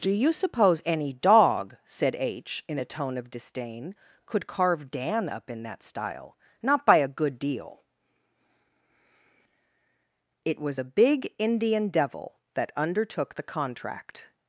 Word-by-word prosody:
"'Do 190 - +1
you 225 +11 +3
suppose 220 - +3
any 155 -4 -1
dog,' 180 - +6
said - - -1
H, - - -4
in 150 -2 -4
a 125 - -5
tone 130 -4 -4
of 125 0 -12
disdain, 120 +5 -8 0.3
'could 210 - -3
carve 175 -7 0
Dan 215 - -2
up - - -9
in 120 -3 -9
that 115 -1 -11
style? - - -7 0.3
Not 285 +2 +2
by - - +11
a 140 - +3
good 140 -1 -2
deal! 140 0 -6 2.6
It 160 - -2
was 145 -3 -3
a 130 - -3
big 245 - +3
Indian 220 -1 +1
devil 160 -5 -2
that - - -2
undertook 170 -1 -1
the - - -7
contract. 140 -6 -7
155 Hz, 140 wpm, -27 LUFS, 130-215 Hz, 2.6 s, by